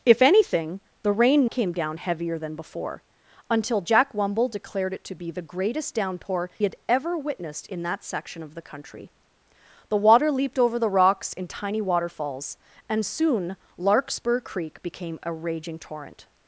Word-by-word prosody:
If 235 +1 +8
anything, 225 - +5 0.2
the 205 - +3
rain 250 +6 +5
came 230 -6 -1
down 160 -2 -3
heavier 170 -2 -3
than 155 0 -7
before, 160 0 -8 0.5
until 225 -2 +1
Jack 235 +7 +4
Wumble 210 +4 +1
declared 195 -2 -4
it - - -12
to 190 - -8
be 170 0 -8
the 180 +2 -7
greatest 195 - -3
downpour 185 -3 -2
had 200 - 0
ever 295 +9 +1
witnessed 180 - -6
in 175 -3 -7
that 175 - -4
section 165 - -7
of 155 -1 -13
the 165 - -9
country. 145 -2 -15 0.8
The 210 - +2
water 230 +9 +7
leaped 270 -1 -1
over 240 -1 +3
the 225 -2 +2
rocks 190 0 +4
in 180 -1 -8
tiny 210 +1 -4
waterfalls, 170 -7 -3 0.3
and 215 0 0
soon 215 - 0 0.2
Larkspur 240 +5 +2
Creek 170 -10 -8
became 170 -2 -8
a 170 - -4
raging 165 0 -6
torrent. 155 -3 -13
190 Hz, 165 wpm, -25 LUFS, 170-235 Hz, 0.8 s, If